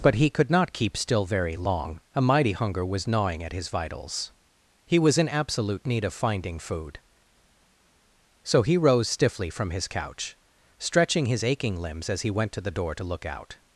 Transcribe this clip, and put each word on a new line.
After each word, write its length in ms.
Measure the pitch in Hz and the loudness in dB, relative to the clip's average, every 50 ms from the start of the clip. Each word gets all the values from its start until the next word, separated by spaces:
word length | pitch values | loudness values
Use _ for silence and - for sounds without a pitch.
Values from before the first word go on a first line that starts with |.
But 140 | - 143 110 | 6 4 6
he 160 | 104 151 147 | 6 2 2
could 180 | - - 147 120 | 4 2 2 4
not 240 | 165 180 180 - - | 4 2 2 0 -2
keep 240 | - 117 101 - | -2 -2 -2 -2
still 300 | - - - 123 107 98 | -4 -2 0 0 0 0
very 280 | 87 107 95 87 82 80 | 0 0 0 0 -2 -4
long; 460 | 85 90 98 92 82 - 80 82 85 _ _ _ | -2 -2 -2 -2 -2 -4 -6 -10 -12 _ _ _
a 60 | 131 | 0
mighty 320 | 131 127 135 151 147 110 | 2 4 4 4 4 2
hunger 340 | 95 - 117 104 90 92 90 | 2 0 -2 -2 -2 -2 -2
was 220 | 92 98 98 - 117 | -2 -2 -4 -2 0
gnawing 340 | 113 110 101 92 85 82 | 0 0 0 0 -2 -4
at 100 | 85 82 | -8 -8
his 160 | 85 92 87 - | -8 -8 -8 -4
vitals, 600 | - 87 82 80 - - - - - - - - _ _ _ _ _ _ _ _ _ _ _ | -4 -4 -4 -4 -8 -10 -10 -8 -8 -8 -8 -8 _ _ _ _ _ _ _ _ _ _ _
he 100 | - 175 | 2 4
was 220 | 170 160 156 131 165 | 6 6 6 6 6
in 100 | 160 139 | 2 2
absolute 600 | 143 151 151 - - - 110 101 101 92 _ 123 | 0 -2 -2 -2 -2 -2 0 -2 -2 -2 _ -2
need 160 | 120 113 101 | -2 0 0
of 100 | 92 - | -2 -2
finding 460 | - - 113 104 98 90 95 82 80 | -2 0 0 0 -2 -4 -6 -8 -8
food; 400 | - - 95 82 80 73 - - _ _ _ _ _ _ _ _ _ _ _ _ _ _ _ _ _ _ _ _ _ _ _ _ _ _ _ _ _ | -6 -6 -6 -6 -6 -10 -14 -18 _ _ _ _ _ _ _ _ _ _ _ _ _ _ _ _ _ _ _ _ _ _ _ _ _ _ _ _ _
so 180 | - - 135 | 4 4 4
he 140 | 107 131 175 | 6 4 2
rose 320 | 180 160 143 127 120 113 - | 6 6 6 6 6 2 0
stiffly 420 | - - 143 117 - - 98 82 | 2 2 2 2 2 -2 -6 -6
from 200 | - - 110 90 | -4 -4 -4 -4
his 180 | 82 95 - - | -4 -4 -6 -4
couch, 480 | - 92 78 67 - - - - - _ _ _ _ _ _ _ _ | -4 -6 -6 -6 -8 -10 -10 -10 -10 _ _ _ _ _ _ _ _
stretching 480 | _ - - - 170 170 - - 175 131 | _ -10 0 2 2 4 4 2 0 2
his 180 | 113 127 107 110 | 0 0 0 0
aching 340 | 120 139 - - 113 95 | -2 -2 0 -2 -4 -2
limbs 340 | 85 85 82 78 82 82 - | -4 -6 -6 -8 -6 -4 -4
as 100 | 101 90 | -4 -2
he 80 | - 110 | -2 -2
went 240 | 95 104 110 101 - | 0 0 -2 -2 -4
to 80 | 107 | -6
the 100 | 92 98 | -6 -4
door 220 | 80 101 90 82 73 | -4 -4 -4 -4 -4
to 100 | - 95 | -6 -6
look 220 | 87 87 82 - | -6 -6 -6 -6
out. 320 | 80 71 - - _ - _ _ _ _ | -8 -8 -8 -12 _ -20 _ _ _ _